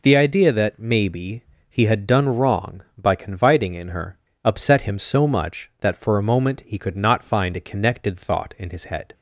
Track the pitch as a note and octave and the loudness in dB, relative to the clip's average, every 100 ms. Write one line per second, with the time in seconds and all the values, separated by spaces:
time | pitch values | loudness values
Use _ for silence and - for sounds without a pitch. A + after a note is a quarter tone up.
0 | C#3 C#3 D3 G3 F3 G#2+ G#2+ - A2+ A#2 | 6 4 4 4 2 2 -2 -4 -2 0
1 | G2 F2 F2+ A#2 _ _ _ - A2 A2 | 0 -4 -10 -12 _ _ _ 0 2 2
2 | G2+ B2+ C#3 A#2+ C3+ F2+ - F#2+ - - | 2 2 2 0 0 0 -4 -16 -20 -2
3 | G2 F#2+ - F#2+ B2+ D3+ G2 F2 F2 F2 | 0 0 -4 2 4 4 0 -6 -8 -8
4 | F2 - _ _ A2+ G#2 - C#3 - G2+ | -8 -12 _ _ -2 0 2 2 2 -8
5 | - - D3 A2+ D#2 - - _ G2+ - | -2 0 2 0 -4 -10 -20 _ -4 -2
6 | - G#2 G#2 B2 C3 C3+ - G#2 G#2+ F#2+ | 0 0 2 0 0 -4 -10 -8 -6 -2
7 | G#2+ A#2+ - G#2+ F2+ F2 - G2+ A2 B2 | 0 0 0 -2 -2 -6 -10 -2 -2 -2
8 | G#2 F2 - F2 E2 - F#2+ F#2 - E2+ | -6 -6 -4 -4 -6 -12 -12 -12 -10 -12
9 | - - | -12 -20